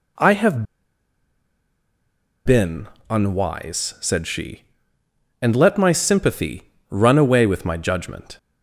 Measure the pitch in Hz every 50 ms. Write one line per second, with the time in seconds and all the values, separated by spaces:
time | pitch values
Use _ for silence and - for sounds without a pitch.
0 | _ _ _ - 147 185 208 202 220 220 151 117 107 _ _ _ _ _ _ _
1 | _ _ _ _ _ _ _ _ _ _ _ _ _ _ _ _ _ _ _ _
2 | _ _ _ _ _ _ _ _ _ - 127 117 98 85 80 78 - - - _
3 | _ _ 113 107 101 98 92 92 98 82 80 - - - 85 - - - - -
4 | - - 101 85 82 - - - - - - - _ _ _ _ _ _ _ _
5 | _ _ _ _ _ _ _ _ - 120 110 123 160 202 - - 190 185 160 -
6 | - - 208 196 - - - - - 73 60 - _ _ _ _ _ _ - 98
7 | 110 120 135 151 151 123 127 123 117 101 92 - - 92 82 82 80 - 92 90
8 | 80 - 50 50 - - - _ _ _ _ _